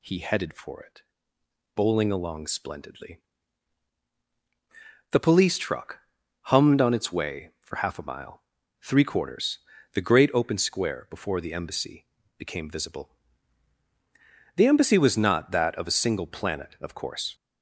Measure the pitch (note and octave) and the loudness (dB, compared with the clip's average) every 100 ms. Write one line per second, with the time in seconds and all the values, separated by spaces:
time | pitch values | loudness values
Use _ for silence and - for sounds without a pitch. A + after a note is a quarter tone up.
0 | - F2+ - G#2+ E2+ - - C#2 - _ | -8 -8 -2 -2 -2 -10 -16 -16 -18 _
1 | _ _ _ _ _ _ _ - G#2+ A2 | _ _ _ _ _ _ _ 0 2 2
2 | G#2+ G2 F2 D#2 D#2 - - D2 - - | 0 -2 -4 -8 -8 -10 -10 -12 -14 -20
3 | - E2+ _ _ _ _ _ _ _ _ | -20 -20 _ _ _ _ _ _ _ _
4 | _ _ _ _ _ _ _ - - _ | _ _ _ _ _ _ _ -20 -20 _
5 | _ - - E3+ F#3 - - D2+ - - | _ 2 4 6 4 2 -6 -8 -8 -20
6 | _ _ _ _ - C3 D3 C#3 A#2+ A#2 | _ _ _ _ 4 6 6 6 4 2
7 | - F2 D2 C#2 - _ _ - G2 - | -2 -4 -4 -8 -16 _ _ -6 -4 -6
8 | D2 C2+ C2 - _ _ _ _ - C3+ | -12 -12 -14 -20 _ _ _ _ 0 2
9 | C#3 F#2 C2+ B1 - - _ - _ - | 2 -2 -4 -8 -10 -10 _ -20 _ -6
10 | F2+ B2 C#3+ A#2+ A#2 G#2 - - E2+ B1+ | 4 6 6 2 -2 -4 -4 -4 -4 -4
11 | - E2 G2+ F#2 E2 E2 E2 - - - | -12 -12 -6 -6 -4 -8 -8 -8 -10 -14
12 | _ _ _ _ - F2+ D#2 D#2 - C2+ | _ _ _ _ -12 -12 -10 -10 -10 -12
13 | D2 _ _ _ _ _ _ _ _ _ | -16 _ _ _ _ _ _ _ _ _
14 | _ _ _ _ _ - A#3+ D4 C#4+ G3 | _ _ _ _ _ 2 4 6 4 4
15 | C3+ A2 G#2+ E2 - F2+ E2 F2 E2+ - | 4 4 2 0 -2 -2 0 -2 -6 -2
16 | A#2+ G#2 E2 - G2 D2+ C#2 _ D2 - | -2 -2 -6 -4 -4 -4 -10 _ -14 -10
17 | C#2 - - - _ _ | -12 -10 -12 -14 _ _